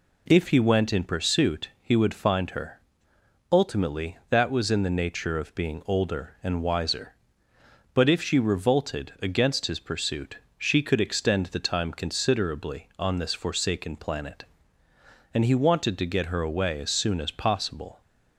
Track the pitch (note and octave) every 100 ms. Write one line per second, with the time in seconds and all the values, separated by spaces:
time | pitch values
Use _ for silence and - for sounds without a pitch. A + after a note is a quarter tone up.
0 | _ _ - E3+ - C3+ A2+ A2 G#2+ G2+
1 | F2 E2+ - - B2+ D2+ - _ _ A#2
2 | G#2+ - G#2+ F#2 F2+ - - - _ _
3 | _ _ _ _ _ F3+ G3 G#2+ E2+ D2+
4 | E2 - _ A#2+ A#2+ C3 G2+ G#2+ F#2+ F2+
5 | F2 - F2 D#2+ D2+ - E2 D#2 F2+ F#2+
6 | F2+ D#2 - _ F#2+ F2 E2 E2+ D#2+ -
7 | - _ _ _ _ _ _ _ _ -
8 | B2+ E3+ - C#3+ A2 F#2+ G2 C#3 - D2
9 | C#2 - G2 F#2 C3 C3+ - D#2+ - E2
10 | - D2 C2+ - _ _ - D3+ C#3+ A#2
11 | G2+ - - G2 F2 F2 - F2 E2 -
12 | E2+ - - A#2+ F2+ D2 E2 C2+ - -
13 | F#2+ F#2 D#2+ - F2+ - - E2+ E2+ D2+
14 | - D2+ C#2+ - - _ _ _ _ _
15 | - - _ A#2 A#2 B2+ D3 E3+ A#2 F#2
16 | F2+ F#2+ E2+ F2 D#2+ D#2+ F#2+ D2 C#2 -
17 | A2+ F2 C#2+ - A2+ G2 - D2+ F2 -
18 | _ _ _